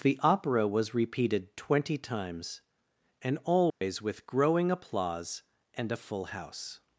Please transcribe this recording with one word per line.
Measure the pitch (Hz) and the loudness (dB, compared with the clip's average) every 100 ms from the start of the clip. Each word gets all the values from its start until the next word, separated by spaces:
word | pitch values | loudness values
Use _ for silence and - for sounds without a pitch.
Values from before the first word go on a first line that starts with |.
The | 139 135 | 2 4
opera | 151 190 147 120 107 | 4 4 2 2 4
was | 107 110 | 2 0
repeated | 120 113 - 117 104 95 - | 0 0 0 2 0 -2 -18
twenty | - 147 147 147 | 0 0 2 -4
times, | - 113 92 85 - - _ _ _ _ _ _ | -4 -6 -6 -8 -10 -14 _ _ _ _ _ _
and | 127 147 | -4 -2
always | - 180 175 - 95 95 | 2 4 2 2 -4 -2
with | 107 - - | -4 -6 -2
growing | 127 147 170 175 | 2 4 4 2
applause | 180 - 104 90 85 85 - _ _ _ | -2 -2 -2 -2 -4 -8 -12 _ _ _
and | - 113 | -6 -4
a | 113 | -6
full | - 101 87 | -6 -6 -6
house. | 98 82 - - - _ | -8 -10 -12 -14 -16 _